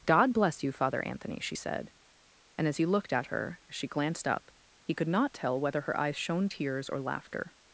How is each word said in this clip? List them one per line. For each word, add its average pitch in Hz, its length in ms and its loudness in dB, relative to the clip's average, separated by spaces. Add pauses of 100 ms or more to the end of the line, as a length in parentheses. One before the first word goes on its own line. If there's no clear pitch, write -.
"God 220 280 6
bless 208 300 2
you, 139 80 0
Father - 340 0
Anthony!" - 340 -6
she - 160 -6
said; - 380 -6 (640)
and 160 100 2
as 147 100 0
he 165 80 4
looked 196 280 0
at 131 140 0
her, - 420 -4
as - 60 -14
she - 120 -6
glanced 151 400 -2
up, - 240 -2 (320)
he - 120 -2
could 165 120 -2
not 202 280 2
tell 131 260 0
whether 143 220 0
her - 140 -2
eyes 147 200 0
shone 180 320 0
tears 139 420 -4
or 139 100 -4
laughter. - 560 -6 (180)